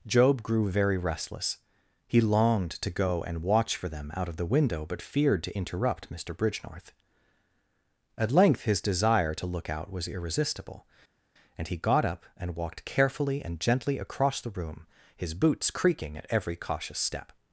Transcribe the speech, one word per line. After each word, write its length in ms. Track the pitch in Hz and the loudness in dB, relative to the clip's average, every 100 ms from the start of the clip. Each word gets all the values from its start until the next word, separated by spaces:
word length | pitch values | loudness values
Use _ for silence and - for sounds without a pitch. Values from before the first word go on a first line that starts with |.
| 110 | 4
Job 340 | 120 127 135 | 6 6 4
grew 280 | 110 113 104 | 2 2 4
very 280 | 95 101 95 | 4 2 2
restless. 600 | 87 80 - - - - _ _ _ _ _ | 0 -2 -6 -6 -6 -8 _ _ _ _ _
He 140 | 117 | 4
longed 500 | 110 107 113 110 85 | 6 4 4 2 -2
to 180 | - 95 | -4 -6
go 340 | 90 95 87 | 0 0 0
and 200 | - 85 | -2 -4
watch 340 | 87 110 113 - | 2 2 2 -4
for 100 | 87 | -6
them 240 | 76 73 | -6 -6
out 120 | 82 87 | -4 -6
of 100 | 80 | -4
the 80 | |
window, 400 | 87 135 143 80 | 0 2 2 0
but 160 | 78 90 | -4 -8
feared 420 | - 143 147 95 | -4 0 2 2
to 140 | - | 0
interrupt 540 | 101 92 90 123 - - | -4 -4 -2 -2 -2 -8
Mister 240 | 87 - | -12 -10
Bridgenorth. 600 | 82 110 - 80 80 - _ _ _ _ _ _ _ _ _ _ _ _ - | -2 0 -2 -12 -14 -18 _ _ _ _ _ _ _ _ _ _ _ _ -4
At 140 | 110 | 2
length 320 | 143 196 127 | 6 6 6
his 180 | - 101 | 2 0
desire 520 | 104 90 107 110 80 | 0 2 4 4 2
to 120 | 80 90 | -2 -4
look 220 | 87 - | -4 -4
out 220 | 78 85 | -6 -6
was 160 | 92 - | -8 -6
irresistible, 800 | 92 85 110 147 - - - _ _ _ _ _ _ _ - | -6 -4 -2 -2 -6 -10 -16 _ _ _ _ _ _ _ -8
and 100 | 82 | -6
he 100 | 85 | -2
got 280 | 110 139 | 2 2
up 200 | 104 87 - _ | 2 -4 -14 _
and 200 | 90 85 | -6 -4
walked 280 | 82 - | -6 -8
carefully 580 | - - 135 - 139 135 | -6 0 0 0 -4 -4
and 160 | 85 85 | -6 -2
gently 400 | - 127 - 139 | 0 0 0 -4
across 420 | - - 139 - | -6 0 0 0
the 100 | 117 | -8
room, 360 | 98 80 78 - _ _ _ | -6 -8 -10 -18 _ _ _
his 180 | 85 | -8
boots 360 | 85 160 - - | 0 0 2 -4
creaking 460 | - 185 156 76 76 | 0 0 0 -6 -10
at 100 | - | -2
every 280 | 110 - 85 | -2 -2 -8
cautious 420 | - 78 - - | -6 -6 -6 -6
step. 340 | - 71 - _ _ | -6 -6 -10 _ _